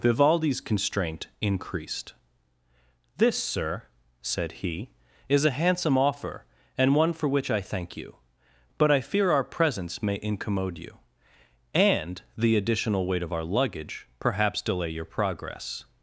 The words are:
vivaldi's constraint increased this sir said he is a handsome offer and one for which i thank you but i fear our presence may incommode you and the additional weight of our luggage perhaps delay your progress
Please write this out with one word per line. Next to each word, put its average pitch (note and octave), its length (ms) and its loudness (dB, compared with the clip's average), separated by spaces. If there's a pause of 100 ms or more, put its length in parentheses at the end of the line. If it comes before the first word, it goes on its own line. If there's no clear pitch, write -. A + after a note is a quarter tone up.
vivaldi's C#3+ 600 4
constraint F2 640 -2 (140)
increased F#2 720 -4 (1040)
this A3+ 240 2
sir E2+ 420 -2 (380)
said E2+ 300 -4 (120)
he F2+ 280 -6 (380)
is C#3+ 160 4
a D3 60 4
handsome D#3+ 460 0
offer C3 480 0 (320)
and C3+ 180 4
one D#3+ 180 4
for D3+ 160 -2
which C3+ 220 0
i G#2+ 100 2
thank F2+ 360 -6
you B1 200 -12 (600)
but D3+ 140 4
i C#3 100 4
fear G3 300 0
our C#3+ 120 4
presence A#2+ 580 -2
may G2+ 200 0
incommode F#2+ 580 -2
you - 200 -14 (760)
and A2 460 2 (160)
the A2+ 200 4
additional G2+ 500 0
weight F2+ 160 0
of E2 100 -4
our E2 120 -2
luggage F2+ 640 -4 (120)
perhaps G#2 420 0
delay F2+ 280 -2
your D#2+ 160 -6
progress - 800 -6 (180)